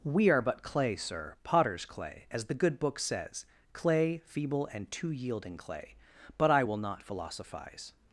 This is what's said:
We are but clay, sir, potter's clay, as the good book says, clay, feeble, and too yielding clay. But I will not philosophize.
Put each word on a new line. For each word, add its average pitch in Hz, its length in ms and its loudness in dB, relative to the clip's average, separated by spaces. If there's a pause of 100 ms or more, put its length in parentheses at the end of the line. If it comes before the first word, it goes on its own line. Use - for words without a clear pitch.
We 185 280 6
are 135 100 6
but 120 220 0
clay, 127 320 0
sir, 80 480 -8
potter's 123 420 4
clay, - 460 -10
as 113 140 -4
the 143 100 -4
good 151 240 2
book 143 180 -2
says, - 480 -6 (260)
clay, 165 540 0
feeble, 143 480 -2
and 101 160 -8
too - 220 -4
yielding 117 460 -6
clay. - 380 -10 (440)
But 156 100 6
I 143 140 6
will 107 160 0
not 101 260 -4
philosophize. - 880 -10 (200)